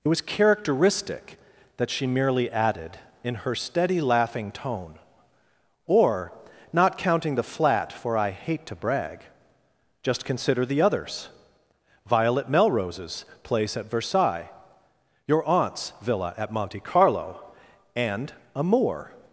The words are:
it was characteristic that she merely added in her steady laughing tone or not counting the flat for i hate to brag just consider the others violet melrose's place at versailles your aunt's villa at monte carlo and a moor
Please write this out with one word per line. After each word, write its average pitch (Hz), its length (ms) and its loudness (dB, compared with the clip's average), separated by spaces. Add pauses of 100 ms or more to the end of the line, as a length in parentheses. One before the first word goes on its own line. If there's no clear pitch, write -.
it 151 60 0
was 160 140 2
characteristic 202 1160 2 (380)
that 123 140 -2
she - 160 -4
merely 127 440 2
added 104 480 0 (240)
in 120 120 -4
her 117 200 -4
steady 175 460 0
laughing 120 500 0
tone 92 480 -10 (880)
or 117 460 2 (400)
not 180 240 4
counting 165 380 0
the 120 80 2
flat 117 500 2
for 117 240 -4
i 104 140 2
hate 156 360 -6
to - 80 -10
brag 98 480 -4 (800)
just - 220 -2
consider 127 400 0
the 139 160 0
others 135 480 0 (800)
violet 120 420 2
melrose's 98 760 0 (180)
place 107 340 -2
at 107 140 -8
versailles 117 600 0 (760)
your 156 180 2
aunt's 151 560 0
villa 98 360 -2
at 107 160 -6
monte 104 280 -4
carlo 98 720 2 (420)
and 120 380 -2 (220)
a 139 80 -2
moor 175 500 0 (200)